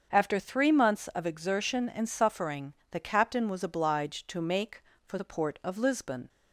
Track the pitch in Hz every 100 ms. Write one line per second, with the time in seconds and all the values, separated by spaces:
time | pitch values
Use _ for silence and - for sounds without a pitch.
0 | _ 202 202 202 - 254 294 302 226 208
1 | - - 170 160 170 196 - 254 240 -
2 | 226 - 220 - 165 143 139 _ _ 175
3 | - 208 233 247 220 185 180 165 156 151
4 | 147 - - 180 165 190 220 - _ _
5 | _ 190 190 - 151 - - 196 254 247
6 | - 127 123 _ _